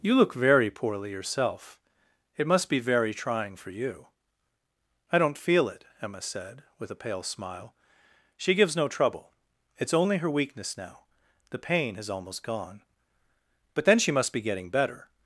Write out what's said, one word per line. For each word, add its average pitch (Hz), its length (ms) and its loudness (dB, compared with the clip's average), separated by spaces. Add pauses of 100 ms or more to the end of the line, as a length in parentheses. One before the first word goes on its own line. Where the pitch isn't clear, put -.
'You 214 120 4
look 254 180 6
very 127 380 6
poorly 104 400 -6
yourself. 98 640 -6 (580)
It 151 120 -2
must 175 220 2
be 139 100 0
very 117 340 0
trying 107 420 -6
for - 140 -16
you.' 98 380 -8 (1040)
'I 175 80 4
don't 147 180 2
feel 175 320 2
it,' - 160 -14 (160)
Emma 98 220 -10
said, 104 400 -12 (160)
with 104 100 -10
a 101 60 -10
pale 101 260 -6
smile. 92 540 -10 (600)
'She - 200 2
gives 180 200 4
no 156 120 0
trouble. - 440 0 (460)
It's - 160 -2
only 185 240 2
her 165 120 -2
weakness 143 460 -4
now; 90 260 -14 (500)
the - 80 -8
pain 151 360 -2
has 104 140 -10
almost 95 320 -8
gone.' 104 400 -8 (920)
'But 147 100 -2
then 214 140 8
she 175 120 2
must 135 220 2
be 120 80 -2
getting 95 300 -4
better. 123 400 -2 (140)